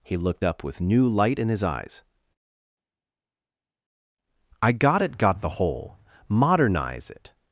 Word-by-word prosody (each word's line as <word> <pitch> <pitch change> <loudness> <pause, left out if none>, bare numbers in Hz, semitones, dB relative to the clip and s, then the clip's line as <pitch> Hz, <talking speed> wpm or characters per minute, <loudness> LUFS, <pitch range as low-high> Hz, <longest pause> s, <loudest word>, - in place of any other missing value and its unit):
He 90 - -5
looked 90 +2 -3
up 85 -3 -2
with 70 +3 -10
new 120 +8 +3
light 110 +4 +1
in 115 - -1
his 110 -2 -1
eyes. 75 -10 -5 2.6
"I 120 +2 +4
got 140 - +3
it 190 - -3
got 95 -3 +2
the - - -6
whole. - - -4 0.3
Modernize 100 - +1
it. - - -19
105 Hz, 135 wpm, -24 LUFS, 90-120 Hz, 2.6 s, I